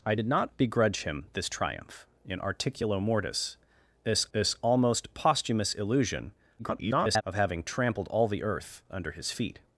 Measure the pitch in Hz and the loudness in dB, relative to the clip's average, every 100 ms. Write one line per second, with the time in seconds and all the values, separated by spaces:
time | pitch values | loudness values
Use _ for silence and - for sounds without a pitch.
0 | - 110 113 160 - - 127 120 110 92 | 0 0 2 0 -2 0 2 4 4 2
1 | 87 73 - - - - 82 50 - - | -4 -6 -6 -6 -6 -4 -4 -4 -12 -20
2 | - _ - 92 98 - 139 - 110 98 | -20 _ -8 -4 -4 -2 -4 -2 0 0
3 | 104 110 92 - - - _ _ _ _ | 2 0 0 -4 -6 -10 _ _ _ _
4 | 117 107 - 107 101 - 117 127 120 113 | 0 0 0 0 0 0 2 4 4 2
5 | - - 160 147 - 113 101 - 101 135 | -4 0 2 2 0 0 0 -2 0 2
6 | 104 69 58 - _ _ - - - 143 | 2 -2 -8 -14 _ _ -6 -4 0 2
7 | 143 110 95 98 101 87 - - 123 104 | 2 0 0 2 2 0 -4 0 0 0
8 | 92 107 113 101 107 82 - - _ 95 | 0 2 2 2 -2 -2 -6 -18 _ -6
9 | 78 80 - - 110 - _ | -6 -6 -8 -4 -4 -6 _